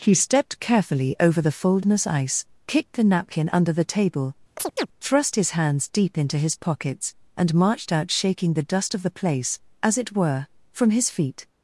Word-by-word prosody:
He 205 -4 +5
stepped 270 +9 +3
carefully 160 - +1
over 170 -1 +4
the 155 -1 +2
foldness 195 +5 +2
ice, 135 -4 -1 0.2
kicked 300 +1 -1
the 240 -4 -1
napkin 170 -4 +1
under 175 -1 +3
the 165 -1 0
table, 150 -10 -1 0.7
thrust 275 -1 +2
his 200 -7 +2
hands 150 -4 0
deep 195 -5 0
into 150 -1 -1
his 155 +1 0
pockets, 145 -6 -4 0.2
and 175 -2 +1
marched 190 +3 +2
out 160 +1 0
shaking 185 -4 +1
the 155 -2 -3
dust 190 +4 0
of 215 - -4
the 180 - -2
place, 150 -10 -2 0.2
as 220 +3 +3
it 220 -4 -5
were, 145 -7 0 0.2
from 235 -4 +3
his 245 +2 +3
feet. 145 -7 -5
175 Hz, 180 wpm, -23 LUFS, 155-205 Hz, 0.7 s, He